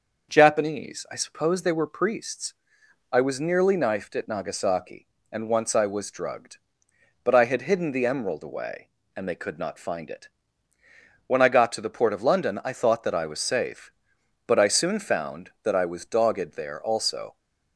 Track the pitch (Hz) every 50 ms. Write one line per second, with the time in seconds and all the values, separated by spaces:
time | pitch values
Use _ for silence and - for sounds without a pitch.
0 | _ _ _ _ _ _ - 151 151 151 151 156 151 156 156 120 - - - -
1 | - - - - - - _ - 151 165 180 185 165 185 165 160 156 147 - -
2 | 175 214 226 - - - - - - - _ _ _ _ _ _ _ _ _ _
3 | _ _ - 127 131 135 135 123 151 170 180 180 185 196 196 180 139 110 107 104
4 | - - - 131 - - 110 98 95 98 95 - - 98 92 90 - - - -
5 | _ _ _ _ _ _ - 107 113 110 113 113 113 - - 117 107 101 98 104
6 | 98 - - - 87 73 62 55 - - - _ _ _ _ _ _ _ _ _
7 | _ _ _ _ _ 123 123 123 117 120 135 123 131 151 202 180 175 151 127 135
8 | 120 120 135 143 110 95 78 73 76 71 64 64 60 55 50 - - _ _ _
9 | _ _ _ 101 95 92 85 - - 101 82 78 85 73 - - - 95 85 85
10 | 80 - - - - - _ _ _ _ _ _ _ _ _ _ _ _ - -
11 | - _ _ _ _ _ 123 131 127 127 123 123 117 113 - - 104 107 - -
12 | 123 110 101 101 107 135 180 196 151 110 98 101 - 131 127 - - 117 113 -
13 | - 107 92 85 80 78 76 - - - 127 123 90 64 - - - - _ _
14 | _ _ _ _ _ _ _ _ _ - 120 104 104 104 - - - 175 214 202
15 | - - 110 85 76 69 67 82 90 - _ _ _ 110 95 92 90 87 87 87
16 | - _ - 113 113 113 98 95 87 78 _ - 78 73 73 76 - 110 110 107
17 | - - - - 53 - _ _ _ _ _ _ _ _ _